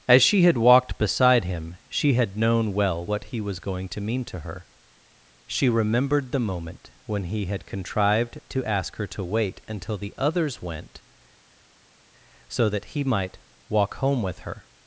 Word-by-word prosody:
As 125 Hz, +1 st, +9 dB
she 195 Hz, +5 st, +6 dB
had 175 Hz, -6 st, +6 dB
walked 125 Hz, +2 st, +6 dB
beside 125 Hz, +1 st, +4 dB
him 85 Hz, -1 st, -6 dB
she 140 Hz, -4 st, +2 dB
had 115 Hz, -5 st, 0 dB
known 115 Hz, -1 st, +2 dB
well 95 Hz, -4 st, 0 dB
what 105 Hz, +3 st, -3 dB
he 120 Hz, -4 st, -6 dB
was 100 Hz, -3 st, -5 dB
going 95 Hz, -1 st, -5 dB
to 105 Hz, -, -7 dB
mean 120 Hz, +5 st, -2 dB
to 90 Hz, -, -9 dB
her. -, -, -10 dB, 0.8 s
She 135 Hz, -, +1 dB
remembered 120 Hz, +4 st, +1 dB
the 135 Hz, -, 0 dB
moment 90 Hz, -8 st, -5 dB, 0.2 s
when 100 Hz, -3 st, -3 dB
he 100 Hz, +1 st, -3 dB
had 100 Hz, +1 st, -5 dB
contrived 105 Hz, +4 st, 0 dB
to 130 Hz, -1 st, -2 dB
ask 100 Hz, -4 st, -2 dB
her 105 Hz, -, -4 dB
to 95 Hz, 0 st, -7 dB
wait 105 Hz, +1 st, -2 dB
until 105 Hz, 0 st, -6 dB
the 100 Hz, +1 st, -9 dB
others 150 Hz, -2 st, 0 dB
went, 85 Hz, -3 st, -9 dB, 1.5 s
so 105 Hz, -, +1 dB
that 100 Hz, -1 st, -4 dB
he 145 Hz, -, -4 dB
might 100 Hz, -9 st, -1 dB, 0.3 s
walk 105 Hz, -1 st, +1 dB
home 135 Hz, -2 st, +1 dB
with 95 Hz, -4 st, -5 dB
her. -, -, -10 dB
105 Hz, 175 wpm, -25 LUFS, 95-125 Hz, 1.5 s, As